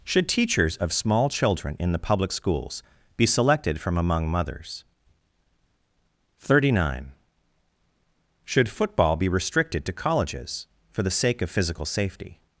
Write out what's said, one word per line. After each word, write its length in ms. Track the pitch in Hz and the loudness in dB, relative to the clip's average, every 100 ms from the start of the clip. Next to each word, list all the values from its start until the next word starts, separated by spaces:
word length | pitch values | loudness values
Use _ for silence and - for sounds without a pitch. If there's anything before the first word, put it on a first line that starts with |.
Should 240 | - 185 180 | 0 0 0
teachers 500 | - 233 - 80 - | 0 0 2 0 0
of 160 | 85 | -2
small 360 | - 110 110 139 | -2 0 2 0
children 460 | - 113 90 73 73 | 0 0 0 -4 -2
in 120 | 87 | -2
the 80 | 85 | 0
public 320 | - 104 95 | 0 0 0
schools 520 | - - 76 - - _ _ _ - | -2 0 -2 -2 -12 _ _ _ 0
be 80 | |
selected 540 | 117 - 123 147 - 78 | 2 4 2 2 0 -2
from 180 | - 87 | -2 0
among 320 | 85 82 80 | 2 0 0
mothers? 540 | 87 76 - - - _ _ _ _ _ _ _ _ _ _ _ _ _ _ _ _ | 0 -2 -8 -14 -18 _ _ _ _ _ _ _ _ _ _ _ _ _ _ _ _
Thirty 400 | - 143 139 110 | 4 4 6 4
nine. 320 | 78 65 67 - _ _ _ _ _ _ _ _ _ _ _ _ | 2 -2 -10 -18 _ _ _ _ _ _ _ _ _ _ _ _
Should 240 | - - 117 | -2 0 0
football 480 | - 208 - 82 | 0 -2 2 2
be 140 | 80 92 | 2 2
restricted 560 | 92 - 160 160 80 | 0 0 0 0 -4
to 80 | 85 | -6
colleges, 720 | 90 156 160 80 65 - - - _ _ | -6 -2 0 0 -6 -10 -12 -14 _ _
for 140 | - | -4
the 80 | 92 | -2
sake 300 | - 123 120 | 0 0 0
of 100 | 90 | -2
physical 340 | - 85 82 | 0 -2 -4
safety? 560 | 78 - 98 - - 85 _ _ | -6 -4 -4 -6 -16 -18 _ _